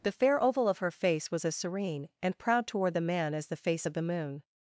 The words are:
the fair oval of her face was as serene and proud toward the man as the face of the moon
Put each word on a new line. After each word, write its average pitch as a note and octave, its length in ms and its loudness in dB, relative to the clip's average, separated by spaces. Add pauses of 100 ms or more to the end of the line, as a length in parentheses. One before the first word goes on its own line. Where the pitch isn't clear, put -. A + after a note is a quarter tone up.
the G#3 80 0
fair C4+ 300 4
oval B3+ 260 4
of F#3+ 120 2
her F3 120 0
face D#3+ 380 0
was E3+ 160 -4
as D#3+ 100 0
serene F3 540 -4 (140)
and F#3 140 -2
proud A#3 280 0
toward F#3 300 0
the E3 80 2
man E3+ 320 0
as D3+ 140 -4
the D#3+ 100 -6
face E3 280 0
of D#3 100 -2
the D#3+ 80 -2
moon D#3+ 420 -4 (220)